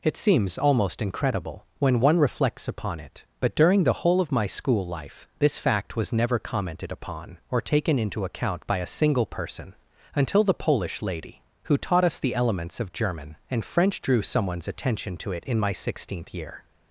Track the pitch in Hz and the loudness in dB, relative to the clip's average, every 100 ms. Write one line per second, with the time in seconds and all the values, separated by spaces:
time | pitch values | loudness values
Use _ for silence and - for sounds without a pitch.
0 | 165 - - 156 98 - 143 131 98 - | -2 0 4 4 2 2 2 4 2 0
1 | 104 - 135 107 82 73 _ _ 135 120 | -4 0 0 0 -4 -10 _ _ 2 4
2 | 131 170 143 - 127 - - - 104 82 | 4 6 2 2 0 0 -8 -4 -6 -6
3 | 73 - _ _ 123 - 165 196 139 113 | -10 -18 _ _ -2 4 4 6 4 2
4 | 170 180 170 127 87 - - 110 87 82 | 2 2 2 0 0 -2 0 0 0 -6
5 | 76 - - _ 147 - 139 107 - - | -10 -16 -20 _ 0 2 0 0 -2 -4
6 | 101 113 117 120 - 110 92 80 - - | 0 0 0 0 -2 -4 -4 -6 -8 -8
7 | - 80 82 87 _ 123 - 151 160 135 | -8 -8 -10 -16 _ -4 0 0 2 0
8 | 107 113 92 - 113 90 - 95 90 - | 0 -2 -6 -4 -4 -4 -4 -4 -2 0
9 | 151 127 113 - 85 - - - _ _ | 2 2 -2 -4 -8 -8 -12 -18 _ _
10 | - 147 139 - 196 - - 127 87 - | -6 -2 2 2 2 0 0 0 0 -4
11 | 101 85 - - _ _ - 143 - 180 | -4 -4 -8 -18 _ _ 0 0 2 2
12 | 175 - 131 107 123 95 85 - 90 - | 2 0 -2 0 0 0 -4 -4 -6 -2
13 | 104 85 73 76 _ 120 - - 196 - | -2 -2 -10 -16 _ -4 0 2 2 0
14 | - 123 - 123 95 90 - - 135 110 | 0 0 2 0 0 -2 -6 -4 -2 -2
15 | 104 87 107 87 - 113 104 98 - - | -4 -6 -6 -6 -2 0 0 -2 -4 -4
16 | - 92 85 90 78 - _ _ _ | -6 -8 -8 -8 -10 -12 _ _ _